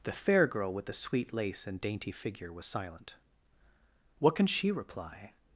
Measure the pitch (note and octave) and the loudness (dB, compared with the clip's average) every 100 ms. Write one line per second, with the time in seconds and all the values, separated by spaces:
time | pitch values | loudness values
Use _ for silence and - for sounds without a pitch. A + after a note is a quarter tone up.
0 | - - - G3 D#3 G#2+ G2 F#2+ - - | -8 -2 4 6 6 2 -2 -4 -2 -2
1 | - B2+ A#2+ A2+ G2+ - - F#2+ G#2 G#2 | 2 0 0 -2 -2 -4 -6 -4 -4 -4
2 | - - A2+ G2 F2 E2+ - A2 F#2 E2 | -6 -6 -8 -8 -12 -8 -4 -4 -6 -10
3 | - - _ _ _ _ - _ _ _ | -18 -20 _ _ _ _ -20 _ _ _
4 | _ _ C#3+ D#3 G3 - G3 F3 - - | _ _ 4 6 2 4 0 -2 -6 -10
5 | E2 F#2+ G#2 _ _ | -10 -14 -18 _ _